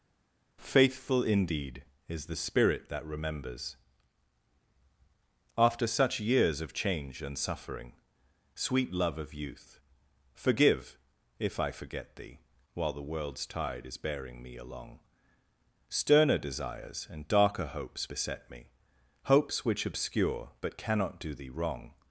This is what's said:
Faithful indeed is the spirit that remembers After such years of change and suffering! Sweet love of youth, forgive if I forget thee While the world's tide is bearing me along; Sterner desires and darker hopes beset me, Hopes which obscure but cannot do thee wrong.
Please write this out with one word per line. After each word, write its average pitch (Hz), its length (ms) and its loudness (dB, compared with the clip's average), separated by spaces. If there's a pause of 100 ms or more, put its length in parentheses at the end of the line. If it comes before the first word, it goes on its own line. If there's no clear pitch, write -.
(600)
Faithful 131 640 4
indeed 82 580 0 (260)
is 78 180 -6
the 82 100 -6
spirit 95 540 2
that 73 160 -6
remembers 76 680 -6 (1800)
After 117 300 4
such - 320 0
years 104 420 4
of 78 120 -6
change 76 500 -2
and 69 140 -6
suffering! 64 560 -8 (600)
Sweet 127 400 -2
love 87 240 2
of 76 160 -8
youth, 73 460 -10 (540)
forgive 117 640 4 (420)
if 104 180 -2
I 73 140 0
forget 67 460 -10
thee 57 220 -14 (340)
While 78 200 -2
the 71 80 -8
world's 73 460 -6
tide 65 380 -6
is 65 120 -12
bearing 64 460 -6
me 62 140 -12
along; 60 420 -12 (880)
Sterner 147 500 6
desires 67 720 -6
and 78 180 -8
darker 101 380 6
hopes 71 400 -8
beset - 480 -6
me, 60 140 -14 (600)
Hopes 151 380 4
which 107 220 0
obscure 78 640 0 (100)
but - 180 -4
cannot 104 420 0
do 78 160 -4
thee 65 160 -12
wrong. 64 400 -4 (200)